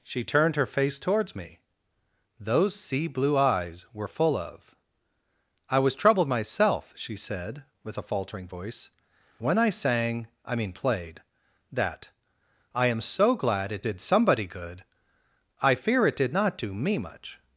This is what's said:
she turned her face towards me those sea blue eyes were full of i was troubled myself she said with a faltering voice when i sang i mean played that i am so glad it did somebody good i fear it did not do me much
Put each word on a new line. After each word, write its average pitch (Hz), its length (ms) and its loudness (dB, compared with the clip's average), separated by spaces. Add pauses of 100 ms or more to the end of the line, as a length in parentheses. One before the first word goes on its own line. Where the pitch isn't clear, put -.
she - 200 -4
turned 151 320 4
her 143 100 2
face 139 320 -2
towards 208 380 -2
me 85 240 -10 (800)
those 131 360 2
sea 139 300 -4
blue 143 320 0
eyes 90 560 0
were 104 140 -6
full 156 280 0
of 82 400 -10 (960)
i 131 80 2
was 135 160 4
troubled 196 340 4
myself 123 680 0
she - 200 -8
said 101 500 -8 (180)
with 107 140 -8
a 101 100 -8
faltering 95 400 -4
voice 92 440 -10 (480)
when 147 180 0
i 226 120 4
sang 117 600 0 (160)
i 120 100 -2
mean 107 160 -2
played 90 500 -2 (480)
that 104 420 -4 (600)
i 123 140 2
am 113 140 0
so 226 340 2
glad 101 380 0
it 98 100 -6
did 104 180 -4
somebody 180 460 4
good 87 380 -12 (800)
i 135 100 6
fear 226 320 2
it 143 100 2
did 127 160 0
not 196 280 0
do 98 160 -4
me 156 240 -2
much - 420 -12 (140)